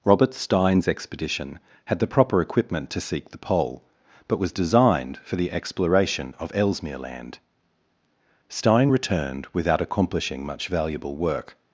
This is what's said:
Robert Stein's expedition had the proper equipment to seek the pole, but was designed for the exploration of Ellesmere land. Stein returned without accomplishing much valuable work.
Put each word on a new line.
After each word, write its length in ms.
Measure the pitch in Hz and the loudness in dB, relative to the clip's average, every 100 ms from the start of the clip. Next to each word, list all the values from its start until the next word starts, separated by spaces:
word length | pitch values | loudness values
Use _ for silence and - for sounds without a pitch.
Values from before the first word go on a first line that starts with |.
Robert 300 | 101 98 127 | 6 6 4
Stein's 540 | - - 98 95 92 87 | 0 0 2 4 4 2
expedition 720 | 80 - - 78 - 69 85 _ _ | -4 -10 -10 -8 -6 -10 -14 _ _
had 140 | - 95 | -6 -4
the 80 | 113 | 0
proper 340 | - 127 95 | 2 4 2
equipment 480 | 82 - - 80 67 | 2 -2 -2 -6 -6
to 100 | - | -10
seek 300 | - 78 - | -6 -8 -8
the 80 | - | -18
pole, 460 | - 92 65 64 _ _ _ - - | -2 0 0 -6 _ _ _ -20 -6
but 120 | 82 | -2
was 120 | 90 | -2
designed 680 | - 82 113 127 78 65 - | -2 4 6 6 2 -2 -14
for 120 | - | -8
the 160 | 90 87 | -4 -2
exploration 840 | 85 - - 87 92 95 - 65 - | -4 -6 -2 2 4 2 -2 -8 -10
of 120 | 80 | -6
Ellesmere 420 | 101 101 95 76 65 | 0 0 0 -6 -10
land. 400 | 64 64 60 - _ _ _ _ _ _ _ _ _ _ _ | -10 -12 -14 -18 _ _ _ _ _ _ _ _ _ _ _
Stein 400 | - 117 113 139 | 0 4 6 6
returned 580 | 131 - 90 69 67 - | 2 0 -2 -2 -8 -6
without 300 | 90 82 78 | -2 0 0
accomplishing 640 | 85 - 90 82 - 65 | 0 0 0 -2 -4 -8
much 240 | 71 71 - | -8 -10 -4
valuable 480 | 87 78 76 71 73 | -2 -2 -4 -8 -4
work. 400 | 85 67 - - _ | -2 -2 -8 -20 _